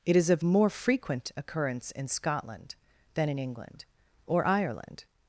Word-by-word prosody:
It 175 - +3
is 180 0 +6
of 170 -2 +4
more 200 +5 +5
frequent 190 - -1
occurrence 140 -4 -4
in 135 0 -8
Scotland, 130 - -4 0.4
than 155 -1 +1
in 140 -1 -2
England 125 -4 -9 0.4
or 170 +1 +2
Ireland. 195 -1 -1
155 Hz, 150 wpm, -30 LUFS, 135-180 Hz, 0.4 s, is